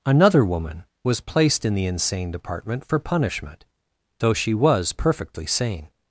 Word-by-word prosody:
Another 150 +3 +6
woman 85 -2 -5 0.2
was 120 -3 0
placed 155 -2 +2
in 110 -3 0
the 95 -1 -1
insane 90 0 -2
department 90 - -7
for 155 - 0
punishment, 145 - -4 0.5
though 115 0 +2
she 110 +1 0
was 105 - +3
perfectly 155 - -3
sane. 90 -4 -2
110 Hz, 150 wpm, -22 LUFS, 90-140 Hz, 0.5 s, Another